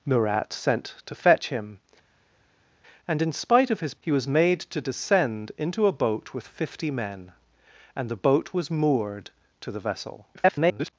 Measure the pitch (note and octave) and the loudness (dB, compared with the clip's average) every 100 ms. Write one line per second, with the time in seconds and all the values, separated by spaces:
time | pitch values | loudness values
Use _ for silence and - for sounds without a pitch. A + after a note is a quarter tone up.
0 | - B2+ G#2+ G#2+ - - - A#2 - - | 2 2 4 0 -2 -4 0 0 -4 -18
1 | - - F3+ E3 - B2 G#2 G2 _ _ | -16 0 4 4 2 -6 -8 -16 _ _
2 | _ _ _ _ _ _ _ _ - _ | _ _ _ _ _ _ _ _ -20 _
3 | - D3+ E3 - - B3 C4 A#3 D#3 - | -4 -2 0 -4 4 4 4 -2 -4 -6
4 | - C#3+ B2 D3 E3+ E3+ - D#3+ C3 B2+ | 0 0 2 2 2 0 -4 -6 -6 -8
5 | - G3 C3+ A2 G#2+ - D3+ G3 G#3 C#3 | 2 2 2 -4 -10 -6 -4 2 0 2
6 | A#2+ A2 - C3 - - D#3 - D#3 C3 | 0 0 -6 -12 -12 -8 -8 -4 -4 -4
7 | G#2 G2 F#2 _ _ _ _ - - - | -6 -8 -16 _ _ _ _ -20 -12 -8
8 | A#2+ A2 C#3 C#3+ - F3+ D3+ D#3 D3+ C3 | -6 0 2 2 2 -6 -2 0 2 2
9 | G#2 G2+ - _ _ _ - G#2 G#2+ F#2+ | -2 -8 -14 _ _ _ -10 -6 -4 -6
10 | - - _ - - - E3+ - - | -10 -14 _ 0 0 2 0 0 -8